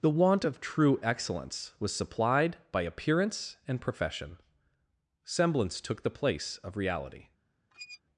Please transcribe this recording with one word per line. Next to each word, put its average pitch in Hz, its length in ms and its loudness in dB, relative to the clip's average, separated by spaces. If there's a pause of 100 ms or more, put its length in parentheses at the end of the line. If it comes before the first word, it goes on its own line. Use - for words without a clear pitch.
The 156 80 4
want 185 340 4
of 147 160 -2
true 143 440 4
excellence 92 760 -4
was 104 160 -2
supplied 131 600 2 (140)
by 95 100 0
appearance 160 760 -2 (100)
and 127 120 -2
profession. 80 600 -6 (840)
Semblance 147 560 0
took - 220 -6
the - 80 -2
place - 480 -4
of 98 180 -12
reality. 78 520 -4 (920)